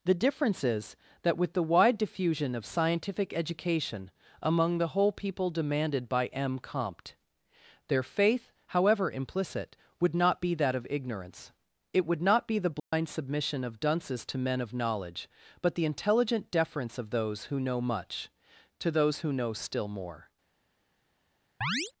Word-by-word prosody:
The 185 +1 +5
difference 250 - +1
is, 110 -4 -1 0.3
that 170 -1 +2
with 175 -1 0
the 180 - +2
wide 175 +8 +6
diffusion 165 - 0
of 115 - -6
scientific 170 +4 0
education 160 - -2 0.3
among 165 +1 +3
the 170 -1 +2
whole 200 +4 +4
people, 190 -2 -3
demanded 150 -5 -1
by 125 -1 +2
M. 135 -1 -2
Comte, 125 -8 -6 0.8
their 130 - +3
faith, 215 - +2 0.2
however 195 +2 +4
implicit, 165 +8 -4 0.2
would 175 -1 +3
not 175 +1 +4
be 175 -1 +1
that 145 -5 +2
of 130 -1 -4
ignorance: 115 -11 -6 0.4
it 185 -3 +3
would 170 -1 0
not 210 +5 +5
be 220 - +1
the 180 -5 0
blind 160 +1 -2
submission 145 -2 -2
of 115 -3 -6
dunces 150 -4 -1
to 130 - -4
men 130 0 0
of 120 -2 -5
knowledge, 105 -8 -3 0.3
but 175 -1 +2
the 170 - +1
intelligent 215 - +2
deference 150 -8 -1
of 115 -4 -6
those 110 -3 -2
who 140 - -3
know 130 -2 -1
much, 120 -6 -3 0.5
to - - +1
those 150 -2 +3
who 155 -3 -2
know 120 -4 -1
still 105 -1 -3
more. 95 -6 -10
155 Hz, 155 wpm, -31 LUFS, 125-175 Hz, 0.8 s, wide